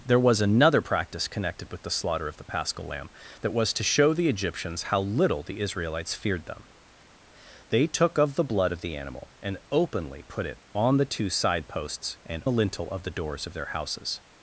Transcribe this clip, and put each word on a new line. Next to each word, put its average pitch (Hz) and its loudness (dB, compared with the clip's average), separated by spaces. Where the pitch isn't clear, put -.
There 123 6
was 120 6
another 117 6
practice 85 -2
connected - -6
with 90 -12
the 90 -6
slaughter 82 -2
of 76 -8
the - -16
paschal 80 -6
lamb 71 -10
that 101 -2
was 113 2
to - -2
show 147 4
the 165 2
Egyptians 87 -4
how 101 2
little 101 2
the 92 -8
Israelites 85 -4
feared 92 -2
them. - -14
They 120 4
took - 2
of 147 4
the 170 4
blood 98 2
of 85 -4
the 82 -6
animal, 69 -10
and 98 -4
openly 85 -2
put 98 -6
it 65 -8
on 120 4
the 139 4
two 104 -4
side 87 0
posts - -8
and 82 -8
the 131 0
lintel 104 0
of 90 -6
the 87 -6
doors 78 -6
of 78 -10
their 78 -6
houses. - -6